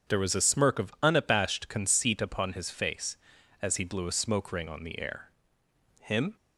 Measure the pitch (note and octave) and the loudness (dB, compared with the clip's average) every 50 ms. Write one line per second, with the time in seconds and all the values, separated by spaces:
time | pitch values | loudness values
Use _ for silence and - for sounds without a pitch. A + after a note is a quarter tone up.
0 | _ _ A2 G2 G2 F#2 - G2 - - - C#3+ C#3+ C3+ - - G2+ F2+ - _ | _ _ 0 2 2 0 2 2 2 2 4 6 4 4 4 2 -4 -6 -2 _
1 | - D#3 E3 D3 - - A#2 G#2+ F#2+ - - - - - - A2 G2 - - - | 2 4 4 4 4 4 2 2 2 0 -2 -6 -8 -6 -6 -4 0 2 2 2
2 | - B2 G#2+ - A2 F#2+ - - F#2+ F#2 F2+ F#2 F2 - - - F#2 E2+ D#2 - | 2 2 2 0 -2 -4 -2 -4 -4 -4 -4 -6 -8 -8 -4 -2 -2 -2 -2 -4
3 | - - - _ _ - - - - _ _ _ - G2 - - F#2 F2 G2+ F#2+ | -8 -8 -8 _ _ -20 -20 -20 -20 _ _ _ -2 -2 -2 -2 -2 -4 -2 -4
4 | F2 F2 - - - - G#2+ G2+ - - F#2+ F2 D#2+ E2 D#2 - D#2+ F2 - - | -2 -2 -2 -2 0 0 0 0 0 -4 -6 -6 -4 -6 -8 -10 -10 -10 -8 -6
5 | - - - - - _ _ _ _ _ _ _ _ _ _ _ _ _ _ _ | -6 -8 -8 -10 -14 _ _ _ _ _ _ _ _ _ _ _ _ _ _ _
6 | - - G#2+ A2 C#3+ G3+ A3 _ _ _ _ | -4 0 0 0 0 -2 -6 _ _ _ _